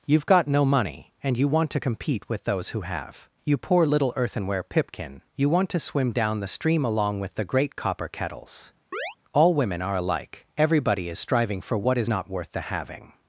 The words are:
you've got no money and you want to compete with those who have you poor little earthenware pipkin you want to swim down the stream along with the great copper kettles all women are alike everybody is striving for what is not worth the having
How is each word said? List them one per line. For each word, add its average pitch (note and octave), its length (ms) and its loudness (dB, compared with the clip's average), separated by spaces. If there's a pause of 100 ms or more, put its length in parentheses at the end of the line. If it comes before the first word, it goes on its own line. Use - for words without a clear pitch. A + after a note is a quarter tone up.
you've D3 180 4
got F3+ 220 4
no C#3+ 180 4
money A#2 460 0 (100)
and C3 160 0
you C3+ 100 2
want D#3 240 2
to D3 80 -2
compete B2 520 -2
with A2 160 -4
those F#2+ 240 0
who G#2 140 -4
have E2+ 460 -8 (140)
you C#3+ 140 2
poor F3 280 2
little C#3+ 300 2
earthenware G2+ 480 -2
pipkin D2 600 -4 (120)
you C#3 140 0
want F3+ 220 2
to E3 100 -2
swim C3 320 0
down G#2+ 260 0
the G2 80 -2
stream D#3+ 380 0
along G#2 340 0
with G2 160 -4
the G#2+ 100 -2
great C3+ 300 0
copper F2+ 320 -4
kettles - 640 -8 (600)
all E3 220 6
women G#2 260 0
are F#2+ 160 -2
alike F2+ 500 -4 (120)
everybody A#2 500 2
is E2+ 100 -4
striving G#2+ 440 0
for - 160 -2
what B2 200 0
is A#2 120 0
not G2 240 0
worth F2+ 220 -6
the F2+ 100 -4
having - 500 -8 (160)